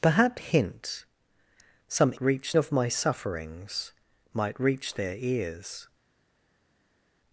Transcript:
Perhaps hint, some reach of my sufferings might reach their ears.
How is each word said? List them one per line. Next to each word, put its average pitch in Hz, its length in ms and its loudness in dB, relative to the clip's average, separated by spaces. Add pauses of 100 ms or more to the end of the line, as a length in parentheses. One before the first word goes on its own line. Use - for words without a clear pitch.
Perhaps 214 400 4
hint, - 680 -2 (800)
some 135 320 2
reach 135 360 0
of 151 160 4
my 127 160 4
sufferings 90 1040 -4 (420)
might 107 240 -2
reach 135 360 0
their 95 240 -4
ears. 107 720 -4 (1400)